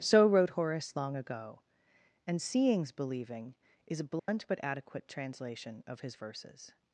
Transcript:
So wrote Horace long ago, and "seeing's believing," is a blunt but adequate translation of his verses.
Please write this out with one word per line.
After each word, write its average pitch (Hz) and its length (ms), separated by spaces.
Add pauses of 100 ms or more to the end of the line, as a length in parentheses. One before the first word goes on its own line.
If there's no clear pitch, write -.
So 214 240
wrote 190 260
Horace 160 460
long 139 220
ago, 117 460 (640)
and 175 120
"seeing's 226 520
believing," 123 640 (320)
is 156 120
a 156 40
blunt 180 420
but - 160
adequate - 460
translation 120 800
of 127 140
his 127 160
verses. - 580 (180)